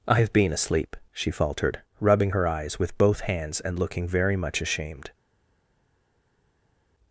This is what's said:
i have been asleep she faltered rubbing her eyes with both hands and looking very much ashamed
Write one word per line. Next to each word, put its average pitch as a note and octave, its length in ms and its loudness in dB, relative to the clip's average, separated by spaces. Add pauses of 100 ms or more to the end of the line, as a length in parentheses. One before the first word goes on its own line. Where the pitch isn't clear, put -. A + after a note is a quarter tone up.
i A2+ 140 4
have A2 120 2
been F#2+ 220 4
asleep - 420 -2 (160)
she - 180 -4
faltered D2 520 -2 (180)
rubbing G#2 320 4
her F#2 180 0
eyes D2+ 300 -4
with F2 220 -2
both G#2 220 4
hands D#2+ 400 -4
and F2+ 180 -4
looking F2 280 -2
very F#2 300 0
much E2 240 -4
ashamed D#2 480 -6 (2000)